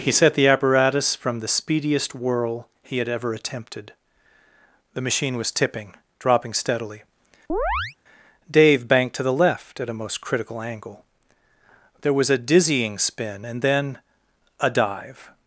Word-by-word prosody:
He - - +1
set 160 -2 +6
the 140 -1 +4
apparatus 135 +1 +4
from 120 -2 -5
the 110 - -8
speediest 150 +1 0
whirl 120 -2 -3
he 130 - -7
had 120 -1 -2
ever 120 -1 -4
attempted. 115 +1 -10 1.0
The 130 - -5
machine 130 0 -1
was 115 - -2
tipping, 105 -5 -3 0.2
dropping 120 -3 +1
steadily. 105 -3 -3 1.5
Dave 150 -5 +6
banked 125 -1 +3
to 135 - -4
the 130 0 0
left 175 +4 0
at 120 - -6
a 115 - -6
most 110 -2 -6
critical 115 -1 -5
angle. 115 -2 -11 1.0
There 145 -1 +2
was 135 0 +2
a 135 - +4
dizzying 130 - +3
spin 105 -1 -3
and 120 +1 -9
then 140 -2 0 0.6
a - - +3
dive. - - -3
125 Hz, 145 wpm, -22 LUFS, 115-140 Hz, 1.5 s, set